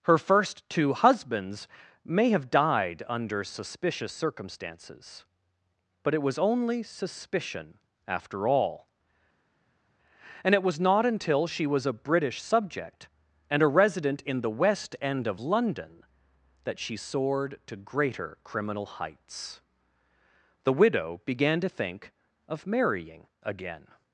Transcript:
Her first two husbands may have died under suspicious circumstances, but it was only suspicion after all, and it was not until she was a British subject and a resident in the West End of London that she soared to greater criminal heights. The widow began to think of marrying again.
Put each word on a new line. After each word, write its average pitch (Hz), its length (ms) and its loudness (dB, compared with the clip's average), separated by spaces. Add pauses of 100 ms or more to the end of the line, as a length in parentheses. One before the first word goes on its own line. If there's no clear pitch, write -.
Her 165 120 8
first - 500 2
two 143 260 0
husbands 117 720 2 (360)
may 214 280 2
have 143 180 0
died 113 580 2
under 110 360 -2
suspicious - 680 -4
circumstances, - 1120 -8 (760)
but 147 140 0
it 151 80 -2
was 135 160 0
only 233 420 0
suspicion - 960 -8 (300)
after 98 400 -4
all, 110 400 0 (1600)
and 190 100 4
it 196 80 4
was 175 180 0
not 196 280 4
until 170 400 0
she 160 180 -4
was 143 220 2
a 113 160 -4
British 151 360 2
subject 160 680 -2 (420)
and 147 140 4
a 139 100 4
resident 156 480 4
in 131 200 -2
the 110 140 -2
West 185 460 0
End 135 240 -2
of 101 160 -4
London 131 640 -2 (600)
that 107 140 -6
she - 180 -8
soared 139 720 -4
to 113 100 -10
greater 104 680 -4
criminal 104 440 -4
heights. - 720 -12 (1040)
The 135 80 4
widow 117 520 2
began 143 360 2
to 185 80 -2
think 95 420 -6 (380)
of 156 180 -8
marrying 98 600 -2 (160)
again. 92 420 -8 (280)